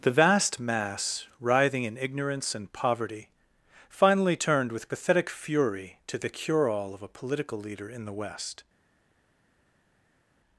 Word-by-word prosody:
The 130 - +3
vast 165 +7 +6
mass, 110 -5 -2
writhing 130 +2 +3
in 110 -2 -5
ignorance 135 +1 -3
and 105 -4 -12
poverty, 115 -3 -2 0.6
finally 195 -3 +5
turned 135 -7 +2
with 115 0 -8
pathetic 180 -1 +2
fury 100 - -2
to - - -5
the - - -4
cure 155 -4 +1
all 100 -2 -4
of 100 - -16
a 100 - -12
political 140 -3 -5
leader 105 0 -10
in 120 -3 -11
the 105 - -10
West. 105 -1 -8
120 Hz, 135 wpm, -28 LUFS, 105-145 Hz, 0.6 s, vast